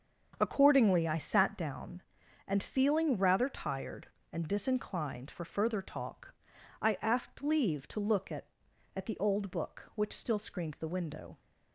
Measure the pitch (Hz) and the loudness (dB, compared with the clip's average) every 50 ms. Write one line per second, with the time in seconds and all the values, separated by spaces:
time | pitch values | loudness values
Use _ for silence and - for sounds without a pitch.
0 | _ _ _ _ _ _ - - 208 - - - 277 285 277 269 226 208 185 175 | _ _ _ _ _ _ -2 -2 -2 0 4 6 8 8 8 8 6 6 6 4
1 | 165 160 156 160 - - - 208 190 - - - 165 147 135 139 127 - - 180 | 2 2 -2 -2 -4 2 4 4 4 4 0 -4 -4 -4 -4 -8 -10 -10 -12 -14
2 | _ _ _ _ _ _ - _ _ - 202 202 - - - 262 262 277 294 320 | _ _ _ _ _ _ -20 _ _ -2 -2 -2 -2 0 0 2 4 4 4 4
3 | 330 320 247 180 196 185 185 190 233 277 - - - 156 135 135 135 127 - 107 | 2 2 2 4 4 4 4 4 2 -2 -2 -6 -4 -4 -4 -4 -6 -8 -10 -10
4 | - - _ _ _ _ - 170 165 156 196 202 - 262 254 254 - - - 175 | -14 -16 _ _ _ _ -6 -4 -2 -2 -2 -2 0 0 -2 -2 -2 -4 -4 -4
5 | 156 139 135 123 123 - - - 170 - - - 208 233 220 196 - - - 139 | -4 -4 -6 -8 -12 -12 -8 -10 -10 -6 -2 -2 0 0 0 -4 -6 -6 -6 -6
6 | 123 123 - _ - - _ _ _ _ - - - - - - - 220 208 - | -6 -6 -8 _ -20 -20 _ _ _ _ -20 -20 -20 -20 -12 -2 -2 -2 -2 0
7 | - 208 233 254 - - - - 269 294 311 320 262 190 151 143 - _ - 208 | 0 0 0 0 -2 -8 -12 -6 -2 0 2 2 2 0 0 -2 -6 _ -6 -4
8 | 202 208 220 190 - - 160 143 - _ _ _ _ _ _ _ _ _ _ - | 0 0 0 0 0 -4 -8 -8 -8 _ _ _ _ _ _ _ _ _ _ -6
9 | - - 196 - - 208 196 214 196 185 - 175 - - _ - - - _ - | -4 -4 -4 0 0 0 0 0 -2 -4 -4 -4 -4 -6 _ -20 -20 -12 _ -2
10 | 208 208 - - - - 220 208 - - - 185 170 156 - _ 160 160 175 185 | -2 -2 -2 -8 -2 -2 -2 0 -2 -6 -6 -4 -4 -4 -6 _ -6 -4 -2 -4
11 | 175 156 147 - 90 - 160 _ _ _ _ _ _ _ | -4 -4 -6 -8 -10 -12 -14 _ _ _ _ _ _ _